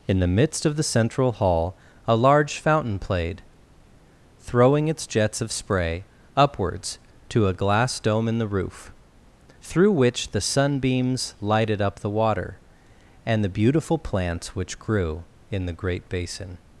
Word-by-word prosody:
In 100 -2 +2
the 90 - +2
midst 120 - +2
of 155 -2 +2
the 155 - 0
central 125 0 +1
hall 90 -3 0 0.3
a 115 - +5
large 145 +5 +5
fountain 155 -10 +1
played, 90 -3 -4 1.0
throwing 130 +5 +4
its 155 -1 -3
jets 110 +1 0
of 115 -3 -5
spray 90 -3 -2 0.3
upwards - - +1 0.3
to 110 -4 +3
a 95 - 0
glass 105 +7 +1
dome 110 +1 0
in 115 +1 -1
the 115 - -1
roof, 95 -3 -6 0.7
through 195 +6 +4
which 125 - +2
the 105 - -2
sunbeams 130 0 +1
lighted 110 0 +1
up 100 0 -2
the 105 - -4
water 105 -3 -1 0.7
and 110 -2 +1
the 100 - -1
beautiful 130 - +1
plants 90 - -5
which 95 -2 -7
grew 90 -7 -2 0.3
in 95 -3 -4
the 85 - -6
great 90 +1 -6
basin. 90 +1 -7
110 Hz, 150 wpm, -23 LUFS, 95-130 Hz, 1.0 s, a